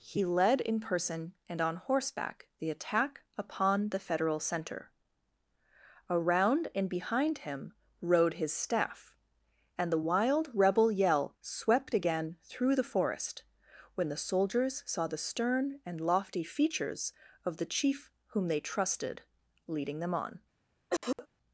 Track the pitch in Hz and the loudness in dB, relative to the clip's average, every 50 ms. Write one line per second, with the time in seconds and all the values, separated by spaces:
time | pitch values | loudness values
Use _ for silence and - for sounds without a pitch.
0 | - - - 208 196 175 175 180 185 214 262 262 - - 226 220 220 - 185 170 | -20 -4 -2 0 0 2 4 4 6 4 4 2 2 0 -2 -2 0 0 -2 0
1 | - - 165 165 160 170 - _ _ - 175 165 165 165 165 180 - - 262 269 | 0 -2 -4 -6 -8 -10 -12 _ _ -10 -2 0 0 0 -2 -4 -2 0 0 0
2 | 262 - - - - - - _ - _ _ _ - 160 151 _ - - - 214 | 0 -2 -4 -4 -6 -6 -6 _ -20 _ _ _ -6 -6 -6 _ -6 -2 0 0
3 | 262 294 - - _ _ _ - 202 - - - 190 190 196 202 208 214 196 196 | 0 0 -4 -16 _ _ _ -10 -10 -10 -2 0 2 2 2 2 0 -2 -4 -4
4 | - - 165 156 160 160 156 156 151 - 175 160 160 - - - - - _ _ | -4 -4 -2 0 0 0 0 0 -2 -2 -2 -2 -4 -6 -10 -10 -10 -14 _ _
5 | _ _ _ _ _ _ _ _ _ _ _ _ _ _ _ _ - - - - | _ _ _ _ _ _ _ _ _ _ _ _ _ _ _ _ -20 -20 -20 -20
6 | _ - 180 170 165 170 175 180 190 214 262 330 339 214 - 196 196 180 180 180 | _ 0 0 2 2 4 4 4 4 4 4 2 0 -2 -2 -2 -2 0 -2 -4
7 | - - 226 254 285 320 311 - - 151 143 135 143 160 _ _ _ _ _ _ | -4 -2 0 0 0 0 -2 -4 -6 -8 -8 -8 -8 -12 _ _ _ _ _ _
8 | - 170 175 170 170 165 165 - 156 147 - - - - 240 220 156 - - - | 2 4 6 6 6 4 2 -2 -2 -2 0 -2 -2 0 0 0 0 -2 -4 -14
9 | - - _ _ _ _ _ _ _ _ _ _ _ _ _ - 175 170 160 160 | -18 -20 _ _ _ _ _ _ _ _ _ _ _ _ _ -2 0 0 0 0
10 | 156 160 175 196 220 254 285 311 311 294 233 202 196 190 190 226 220 226 214 190 | 2 2 2 2 2 2 2 0 -2 -2 2 4 4 6 6 6 4 4 4 2
11 | 196 180 160 143 139 - _ _ - - - - - - 226 277 277 - - 196 | 4 4 4 2 2 -2 _ _ -10 -6 -6 -2 2 4 2 2 2 0 -2 0
12 | 165 170 160 160 160 160 170 _ _ - - - 247 262 269 262 247 - - 196 | 0 0 0 0 -4 -6 -8 _ _ -20 -6 -2 0 2 2 2 0 0 0 0
13 | 165 127 - - - - - - _ _ _ _ _ - - - - - _ - | 0 0 -2 -4 -8 -8 -8 -12 _ _ _ _ _ -20 -20 -20 -20 -12 _ -4
14 | 175 151 147 - - - 190 185 196 196 - 240 254 262 262 - - - - - | -2 -2 -2 -4 -2 0 2 2 2 2 2 0 0 0 -4 -6 -8 -6 -4 -2
15 | 165 165 - 151 - - - - 233 240 254 262 269 277 277 285 _ 175 175 160 | -2 -2 -2 -4 -4 -4 -2 -2 0 0 0 0 0 -2 -4 -8 _ -10 -6 -2
16 | 160 165 175 190 196 - - 175 160 - - - 294 320 - - - - - - | 2 2 2 2 2 -2 -6 -6 -6 -4 0 2 2 2 2 -2 -4 -4 -2 -4
17 | - - _ _ - - - _ _ 185 160 - 170 - - - - 277 269 - | -6 -6 _ _ -20 -20 -20 _ _ -6 -4 -4 -6 -4 -2 0 0 0 0 -2
18 | - - _ _ _ _ - 214 185 170 156 151 - - - - 190 180 - - | -8 -20 _ _ _ _ -2 -2 0 0 0 -2 -2 -4 -2 -2 0 -2 -2 -4
19 | - - - - - _ _ _ _ _ _ _ _ - 160 151 143 143 147 156 | -4 -6 -6 -10 -14 _ _ _ _ _ _ _ _ -6 -4 -4 -4 -4 -4 -4
20 | 170 180 180 156 - - - 175 _ _ _ _ _ _ _ _ _ _ - - | -4 -2 -2 -4 -4 -6 -10 -14 _ _ _ _ _ _ _ _ _ _ -6 -4
21 | - 247 - - - _ _ _ _ _ | -2 -4 -4 -6 -6 _ _ _ _ _